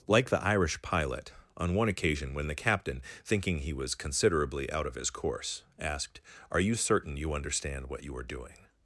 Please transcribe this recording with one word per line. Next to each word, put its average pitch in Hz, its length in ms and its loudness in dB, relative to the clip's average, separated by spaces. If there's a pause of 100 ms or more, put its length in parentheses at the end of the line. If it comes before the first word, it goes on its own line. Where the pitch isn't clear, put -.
Like 120 220 6
the 90 140 2
Irish 95 380 2
pilot, 73 500 -2 (260)
on 87 180 0
one 113 120 4
occasion 73 460 0
when 73 140 -2
the 76 80 -4
captain, 95 480 0 (200)
thinking 98 360 0
he 73 140 -4
was 67 200 -2
considerably 73 760 2
out 76 160 -2
of 65 80 -6
his 64 160 -4
course, - 500 -4 (160)
asked, 73 440 -6 (300)
"Are 85 80 2
you 98 140 4
certain 98 440 2
you 78 160 -2
understand 71 540 -4
what 64 160 -8
you 67 140 -8
are 62 60 -8
doing?" 64 340 -12 (280)